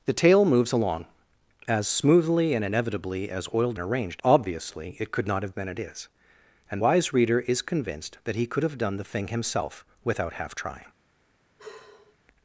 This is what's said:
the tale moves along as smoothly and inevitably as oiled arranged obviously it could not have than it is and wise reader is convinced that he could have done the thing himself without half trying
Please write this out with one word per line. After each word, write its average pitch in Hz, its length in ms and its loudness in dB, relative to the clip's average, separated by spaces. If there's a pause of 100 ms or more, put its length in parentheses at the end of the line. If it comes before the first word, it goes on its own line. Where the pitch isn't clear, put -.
the 135 60 0
tale 190 320 6
moves 123 260 4
along 92 340 0 (600)
as 110 200 0
smoothly 165 680 4
and 107 100 0
inevitably 98 640 -2
as 95 240 -6
oiled 117 260 0
arranged 98 440 -6
obviously 92 760 0
it 110 120 -6
could 107 160 -2
not 98 140 -2
have 98 140 -8
than 98 140 -6
it 90 100 -8
is - 300 -12 (600)
and 101 140 -2
wise 165 320 4
reader 117 240 4
is 123 240 -2
convinced 98 640 -6
that 110 100 -4
he 117 100 0
could 139 180 -2
have 151 140 -4
done 101 200 -2
the 101 120 -8
thing 98 200 -4
himself 110 540 -4 (220)
without 95 300 -2
half - 200 -8
trying - 300 -10 (1600)